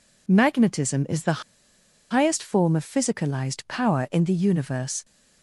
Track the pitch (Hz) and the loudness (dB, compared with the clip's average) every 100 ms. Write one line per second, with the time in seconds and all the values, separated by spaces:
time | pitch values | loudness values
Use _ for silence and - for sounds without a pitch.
0 | _ _ - 190 269 262 214 - 135 139 | _ _ 2 4 4 4 2 2 -2 -2
1 | 143 156 - 151 - _ _ _ _ _ | -2 -2 -2 -4 -6 _ _ _ _ _
2 | _ 247 302 311 - 202 170 160 - 277 | _ 0 0 -2 -2 0 2 0 -2 -4
3 | 254 - 147 135 131 - - - 247 143 | -2 -4 -4 -4 -6 -8 -10 -2 0 0
4 | 127 170 170 185 196 170 135 131 131 - | 0 0 0 2 2 0 -2 -6 -4 -8
5 | - _ _ _ | -12 _ _ _